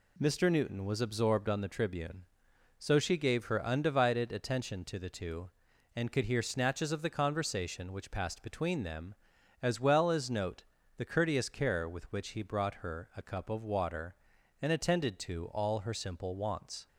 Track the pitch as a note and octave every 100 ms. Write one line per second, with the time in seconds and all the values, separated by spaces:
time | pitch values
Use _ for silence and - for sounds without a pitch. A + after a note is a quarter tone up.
0 | _ - D3 - F3+ D#3+ A#2 G2 G2 G#2
1 | A#2 G#2 A2 A2 G#2 G#2 G2 - G#2+ F2
2 | E2 F2+ - _ _ _ _ _ - D3
3 | - F3 C#3 A#2+ - G#2+ A2+ C3 D#3 C#3
4 | B2 A#2+ A#2 G2+ - C3 - F#2+ F2 G2
5 | F2+ - F2 E2 F2 _ _ _ _ -
6 | A#2+ C#3 G#2+ A#2+ - B2 B2+ C3+ D#3 D#3
7 | D#3 - C#3+ D3+ D3+ G#2 F2 - F#2 G2
8 | - A2 F2+ - - - E3 F3 F2+ D#2+
9 | F2 - _ _ _ _ B2+ A2 C3+ D3+
10 | E3+ E3 B2+ A2+ F#2 - _ _ _ -
11 | A#2+ - E3 C#3 A#2 - C#3 F2 E2 F2
12 | - G2+ - A2 G2 G#2 G2+ - F2 E2
13 | - - - F2+ F2 A2 A2 G2+ F2 D#2+
14 | E2 - _ _ _ _ C#3+ D#3+ - F3
15 | C#3 F#2+ - E2+ E2+ - G#2 A2 G#2 A2
16 | G2 F2 F#2 F#2+ G#2 F2 - - -